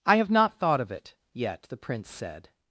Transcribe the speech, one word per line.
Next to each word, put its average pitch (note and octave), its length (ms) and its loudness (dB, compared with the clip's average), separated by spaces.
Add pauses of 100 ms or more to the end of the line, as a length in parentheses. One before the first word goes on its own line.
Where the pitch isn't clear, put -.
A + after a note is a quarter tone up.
"I G#3 120 6
have G#3+ 120 0
not A3 300 4
thought D#3 220 2
of G2+ 100 -6
it, - 240 -14 (180)
yet," A2 300 -6
the - 140 -14
prince A2+ 320 -8
said. E2 400 -14 (200)